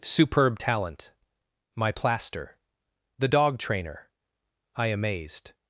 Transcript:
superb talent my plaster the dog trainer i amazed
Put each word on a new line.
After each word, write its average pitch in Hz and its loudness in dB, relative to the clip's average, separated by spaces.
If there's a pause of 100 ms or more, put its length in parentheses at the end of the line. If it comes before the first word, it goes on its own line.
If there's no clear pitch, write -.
superb 135 4
talent 101 -4 (640)
my 110 0
plaster - -4 (600)
the 131 0
dog 143 4
trainer 87 -6 (680)
i 117 0
amazed 101 -4 (160)